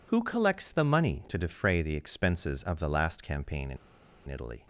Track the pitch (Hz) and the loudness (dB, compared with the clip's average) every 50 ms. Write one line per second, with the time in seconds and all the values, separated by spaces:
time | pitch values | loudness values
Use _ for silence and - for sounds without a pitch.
0 | - - 226 233 233 - - 240 220 196 190 190 - - - 170 151 143 147 165 | 0 2 2 2 2 0 0 2 4 4 2 2 -4 -2 0 2 2 4 4 4
1 | 170 113 71 67 - - - 85 85 82 - - - 101 90 85 80 78 76 73 | 4 2 0 -2 -6 -4 -4 -2 -2 -2 -4 0 2 4 4 4 2 0 -2 -4
2 | - - - - - 90 87 - - 73 69 65 - 90 87 78 82 73 73 76 | -4 -6 -2 0 2 2 2 2 -2 -4 -4 -2 -2 -4 -2 -2 -2 0 2 2
3 | 80 80 - - - - 76 71 67 - 78 71 67 67 65 65 - - - - | 2 0 -2 -6 -8 -6 -6 -6 -4 -6 -6 -6 -6 -6 -8 -10 -14 -18 -20 -20
4 | - - - - - 69 69 - - 58 58 57 - | -20 -20 -20 -16 -12 -10 -10 -8 -8 -10 -12 -14 -14